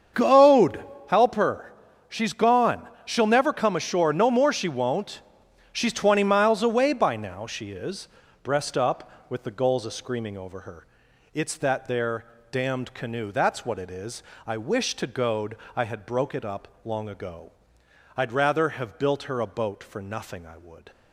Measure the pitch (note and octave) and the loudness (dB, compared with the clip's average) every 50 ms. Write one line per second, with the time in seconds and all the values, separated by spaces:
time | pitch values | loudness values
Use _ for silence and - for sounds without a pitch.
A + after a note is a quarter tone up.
0 | _ _ _ - B3 A#3 C4 C#4 C#4 D4 C#4 B3+ F#3+ C#3 - - - - - - | _ _ _ 0 4 8 10 10 10 10 10 8 6 4 2 -6 -14 -16 -18 -20
1 | - - F3+ G3+ A#3+ A#3 - G#3 F#3+ C#3+ G#2+ - - - - - _ _ _ _ | -4 2 4 4 4 4 4 0 0 0 0 -4 -12 -20 -20 -20 _ _ _ _
2 | _ _ - - A3+ G3 - - G#3+ A#3 B3 B3 A#3+ G3+ A2+ F2 - - - - | _ _ -4 -2 -2 -2 0 2 4 4 6 4 4 2 0 -4 -8 -20 -20 -20
3 | - - - A#3+ A3 G#3+ A3+ B3+ C4 D#4 - - - G#3+ F3+ D#3+ - - - F3+ | -12 -4 0 2 4 4 4 4 4 2 0 0 0 0 0 0 -4 -2 0 2
4 | E3+ D3+ D3 D#3+ A3 C4 A#3+ A#3+ C#4 D4 C4 - - F3 C3+ B2 B2 B2 C#3 F#3+ | 2 2 4 4 2 4 4 4 2 2 2 0 -4 -4 -2 -2 -2 0 -2 -2
5 | G#3 - - - - _ _ _ _ _ _ _ _ _ _ - - A3+ - - | -4 -8 -16 -20 -20 _ _ _ _ _ _ _ _ _ _ -4 -4 -4 -4 2
6 | - G3+ G3+ G#3 G3+ G3 G3+ G3+ G#3 A3 A3+ F3+ A3+ A#3+ G#3+ A#3+ C4 C#4+ D4 A#3 | 4 4 4 4 4 4 4 4 4 4 2 2 0 0 2 2 2 2 2 2
7 | G#3+ D#3 A#2+ G#2+ G#2+ F#2+ F2 F#2 A2 A2+ - - A2 G2+ G2 F2+ G2+ D#3 G3 - | 0 0 0 -2 -8 -10 -10 -10 -10 -10 -10 -10 -10 -10 -10 -8 -8 -8 -10 -10
8 | - _ _ - _ _ _ _ _ B2+ C#3 D3 C#3 - - D3 B2 C3 E3 - | -16 _ _ -20 _ _ _ _ _ -2 -2 -2 -2 -2 -2 0 0 0 0 -4
9 | - - - - - _ B2 A#2+ - B2+ G#2 - C3 B2+ B2+ B2+ A2 A2+ - - | -10 -20 -20 -20 -12 _ -10 -8 -8 -10 -4 0 0 2 2 0 -4 -6 -10 -10
10 | - - B2 A#2 A2 G#2+ G2+ G2 F#2+ F#2 F#2 F#2 - G#2+ F2 E2 - _ _ _ | -8 -6 -6 -6 -6 -8 -10 -10 -12 -12 -14 -14 -14 -14 -18 -18 -20 _ _ _
11 | _ _ _ _ _ _ _ D3+ D#3 - - - - C3+ C3 C3 - - B2 A#2+ | _ _ _ _ _ _ _ -6 -6 -6 -6 -2 0 0 0 -2 -2 -4 -4 -2
12 | A#2 A#2 A#2 A2 - - - - _ _ - C3 B2+ C3+ C3 B2+ B2 - - - | -2 -2 -4 -6 -8 -16 -20 -20 _ _ -4 -4 -2 -2 -4 -4 -8 -10 -12 -12
13 | C#3 A#2 A#2 A#2+ A2+ G2+ G2 C3 D#3+ G#3 - - - A#2+ G#2+ F#2+ F#2 F2+ F#2 F#2 | -10 -8 -8 -8 -8 -4 -2 0 0 0 -2 -4 -8 -6 -6 -6 -8 -12 -12 -12
14 | G2 A#2 A#2+ - - - - - - - A2+ A2+ G#2+ C#3 A3+ B3+ - - - - | -10 -12 -12 -14 -18 -20 -20 -16 -10 -8 -8 -8 -4 -2 -2 -2 -2 -4 -6 -6
15 | - C3+ - C3 B2 A#2 A2 G#2+ G#2+ G#2 A2 - - - - B2 A#2+ G#2 A#2+ G#2+ | -8 -8 -4 -2 -2 0 -2 -2 -4 -8 -10 -16 -20 -8 -4 -4 -4 -4 -6 -12
16 | F#2+ - A#2+ B2 C3+ C#3+ - C3+ - G#2+ G2 G2+ - - _ _ _ A2+ A2 G#2+ | -10 -4 -2 -2 -2 -2 -6 -8 -8 -8 -10 -10 -12 -16 _ _ _ -8 -6 -6
17 | G#2+ G#2+ G2+ F2+ G#2 F#2 E2+ E2 E2 E2+ _ _ _ _ _ _ _ _ _ _ | -6 -8 -12 -12 -12 -12 -12 -14 -20 -20 _ _ _ _ _ _ _ _ _ _
18 | _ _ - - C3 A#2 A2 C#3 C#3+ D3 C#3+ D#3 D#3+ D3 - - C3 G#2 - - | _ _ -4 -4 -4 -2 0 2 2 2 2 2 0 -2 -2 -6 -10 -10 -6 -2
19 | C3+ C#3+ C#3+ - - - C3 B2 A2 G2+ - A#2+ A2+ G#2 G2 - - - - G#2+ | -2 -2 -2 -2 -6 -8 -4 -6 -6 -6 -4 -4 -4 -4 -4 -8 -18 -12 -12 -12
20 | G2 G2 G#2+ A2 G#2 - - F2+ E2+ D#2+ D#2+ E2 E2+ F2 E2 E2 E2 - _ _ | -10 -8 -10 -10 -10 -12 -14 -16 -16 -18 -20 -20 -20 -20 -20 -20 _ -20 _ _
21 | _ _ | _ _